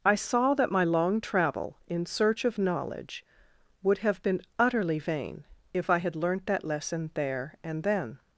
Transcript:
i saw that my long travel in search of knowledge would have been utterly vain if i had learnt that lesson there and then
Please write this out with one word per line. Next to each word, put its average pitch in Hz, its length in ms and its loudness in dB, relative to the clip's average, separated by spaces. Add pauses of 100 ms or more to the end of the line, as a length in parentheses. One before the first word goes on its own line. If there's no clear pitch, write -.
i 208 120 6
saw 247 400 2
that 262 160 2
my 185 120 2
long 170 380 2
travel 160 560 -2 (100)
in 175 180 -4
search 220 380 0
of 233 140 0
knowledge 175 680 -4 (600)
would 196 160 4
have 208 240 0
been 185 180 2 (160)
utterly 220 400 2
vain 147 460 -4 (300)
if 180 160 -2
i 175 100 4
had 170 180 -2
learnt 175 320 -2
that 202 160 -2
lesson 156 520 -4
there 135 480 -4
and 160 200 -6
then 165 360 -2 (180)